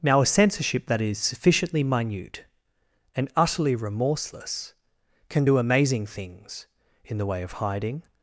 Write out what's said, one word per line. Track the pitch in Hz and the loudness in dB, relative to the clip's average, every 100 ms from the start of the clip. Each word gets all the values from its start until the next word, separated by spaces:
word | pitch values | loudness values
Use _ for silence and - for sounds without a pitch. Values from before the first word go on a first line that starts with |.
Now | 147 139 | 4 4
a | |
censorship | 127 - 208 - 147 - - | 4 4 4 2 -2 -4 0
that | 113 | 0
is | 107 104 | 0 -2
sufficiently | - - 180 170 170 160 | -4 2 4 4 0 0
minute | 135 123 113 101 - - - _ _ _ _ _ _ | 0 0 -2 -6 -10 -16 -20 _ _ _ _ _ _
and | - 135 | -4 -2
utterly | - 165 - 147 | 2 0 2 0
remorseless | 120 107 104 131 151 - - - - - _ _ _ _ _ _ | 0 -4 -2 0 -2 -6 -12 -10 -10 -12 _ _ _ _ _ _
can | 151 | 2
do | 139 135 | 4 4
amazing | 120 127 143 123 101 | 4 2 2 0 -4
things | - 92 90 - - - _ _ _ | -10 -12 -14 -18 -18 -18 _ _ _
in | - 107 | -8 -4
the | 101 | -2
way | 92 | -2
of | 90 | -6
hiding | - 104 101 107 147 _ _ | -4 -4 -2 -4 -6 _ _